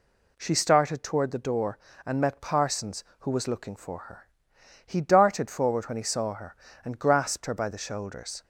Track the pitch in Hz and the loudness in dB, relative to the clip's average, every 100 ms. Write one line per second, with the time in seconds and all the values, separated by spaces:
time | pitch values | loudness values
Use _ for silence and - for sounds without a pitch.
0 | _ _ _ _ - 160 - 151 147 151 | _ _ _ _ -2 0 6 6 6 -4
1 | - 151 139 131 135 120 107 - - - | -2 0 0 -2 -2 0 -2 -4 -20 -16
2 | - 135 139 - - 151 143 - 110 - | -4 0 0 -2 -2 0 2 -2 -6 -12
3 | - _ - 127 127 117 - 101 - 87 | -16 _ -2 -2 -2 -6 -8 -12 -10 -12
4 | - - _ _ _ _ - - _ 180 | -12 -18 _ _ _ _ -20 -20 _ -4
5 | 151 185 202 196 131 - 127 117 - 113 | 6 8 8 4 -6 0 0 0 -4 -6
6 | 107 123 110 101 90 - - - 127 120 | -4 -2 -4 -6 -14 -18 -20 -14 -12 0
7 | 143 143 131 - - 113 107 101 - 104 | 4 4 2 -6 -6 -4 -4 -6 -8 -8
8 | 101 69 - - | -8 -10 -12 -12